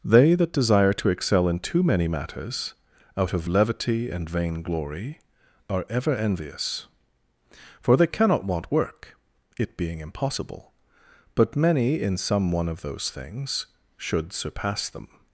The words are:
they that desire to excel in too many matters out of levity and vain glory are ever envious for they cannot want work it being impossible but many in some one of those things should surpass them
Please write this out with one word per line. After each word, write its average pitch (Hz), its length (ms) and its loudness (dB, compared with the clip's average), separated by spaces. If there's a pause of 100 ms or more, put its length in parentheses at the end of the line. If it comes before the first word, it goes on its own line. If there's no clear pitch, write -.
they 131 300 8
that 175 200 0
desire 104 400 4
to - 160 0
excel 92 380 2
in 87 120 0
too 175 240 0
many 95 240 2
matters 82 680 -6 (420)
out 95 180 0
of 85 160 -2
levity 113 600 0
and 82 200 -6
vain 85 320 -2
glory 82 580 -6 (480)
are 95 220 -2
ever 127 260 0
envious 90 720 -4 (960)
for 131 160 4
they 165 100 4
cannot 190 380 0
want 92 260 -2
work - 460 -4 (400)
it - 180 -4
being 82 240 -4
impossible - 720 -8 (640)
but 117 220 4
many 151 420 2
in 98 160 0
some 98 340 0
one 85 200 0
of 82 100 -6
those - 300 -8
things 104 560 -8 (320)
should 82 340 -4
surpass - 560 -6
them - 220 -14 (240)